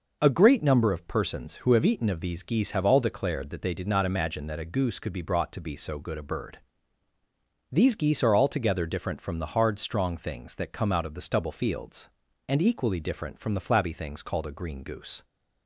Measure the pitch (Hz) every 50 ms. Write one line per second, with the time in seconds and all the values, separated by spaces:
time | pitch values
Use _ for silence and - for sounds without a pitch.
0 | _ _ _ _ 151 147 120 156 190 240 277 - 147 147 135 123 113 107 90 82
1 | - - - 110 98 - - 69 62 80 - - - 127 123 113 123 208 233 -
2 | 120 107 92 80 87 90 85 82 - - 117 113 101 - - 98 92 98 123 139
3 | 117 110 - - - 90 82 69 69 73 87 82 - 95 85 85 90 101 104 98
4 | 95 92 95 92 85 82 - - 71 78 78 80 80 82 87 131 135 120 - -
5 | - 101 85 90 82 - 92 85 80 - - - 78 80 71 - - - 78 76
6 | 78 85 80 76 76 71 82 71 - - - - _ _ _ _ _ _ _ _
7 | _ _ _ _ _ _ _ _ _ _ _ _ _ _ 123 147 233 269 208 -
8 | 156 151 151 - 135 117 104 104 127 143 - 143 113 107 95 92 85 82 95 90
9 | - 98 85 - - - 87 82 80 78 - 117 113 110 104 101 - - - 107
10 | 92 90 85 76 - 85 71 60 62 82 - - 90 - - - 110 104 95 87
11 | 80 80 76 87 - - - 110 82 80 - - 127 113 80 57 58 - - -
12 | - _ _ _ _ _ _ _ _ - 135 147 170 226 233 - - 113 92 87
13 | 78 87 80 - - 71 - _ - 113 104 92 - - 123 107 90 87 80 -
14 | 80 71 73 - - - - 82 76 78 73 82 90 82 73 67 69 76 73 -
15 | - - - - _ _ _ _ _ _ _ _ _